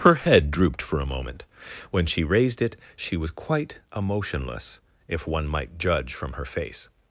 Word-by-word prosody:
Her 175 -1 +10
head 105 - +7
drooped 85 +3 +2
for 80 - -2
a 70 - -2
moment. 65 -1 -6 0.5
When 90 -3 +2
she 85 +1 +3
raised 115 +9 +4
it 115 -2 0 0.2
she - - -3
was 80 -1 -2
quite 155 - -3
emotionless, 95 - -3 0.3
if - - -4
one 80 -1 -1
might 75 -4 -4
judge 65 - +1
from - - -7
her - - -7
face. - - -6
80 Hz, 175 wpm, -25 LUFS, 75-110 Hz, 0.5 s, Her